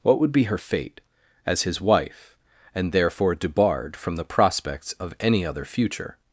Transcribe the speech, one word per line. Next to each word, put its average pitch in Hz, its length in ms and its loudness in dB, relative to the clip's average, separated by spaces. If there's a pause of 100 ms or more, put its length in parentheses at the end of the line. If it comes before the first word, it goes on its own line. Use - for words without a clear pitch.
What 131 180 4
would 151 120 2
be 139 120 4
her 104 140 0
fate, - 460 -6 (460)
as 90 160 0
his 87 180 -4
wife 92 540 0 (400)
and 92 180 -2
therefore 90 420 2
debarred 80 640 0
from 90 180 -6
the 82 80 -6
prospects - 760 0
of 87 200 -10
any 110 260 2
other 71 200 -6
future? - 540 -4 (140)